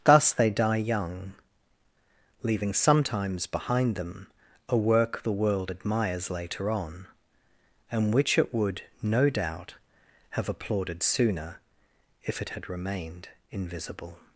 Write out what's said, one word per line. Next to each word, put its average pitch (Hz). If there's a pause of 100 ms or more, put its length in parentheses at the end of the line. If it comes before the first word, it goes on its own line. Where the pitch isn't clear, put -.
Thus 147
they 113
die 110
young, 95 (1080)
leaving 104
sometimes 101
behind 123
them 90 (400)
a 123
work 113
the 113
world 101
admires 95
later 90
on 92 (880)
and 110
which 143
it -
would 101 (200)
no 117
doubt 87 (560)
have -
applauded 92
sooner 82 (640)
if -
it 107
had -
remained 90 (200)
invisible. 85 (160)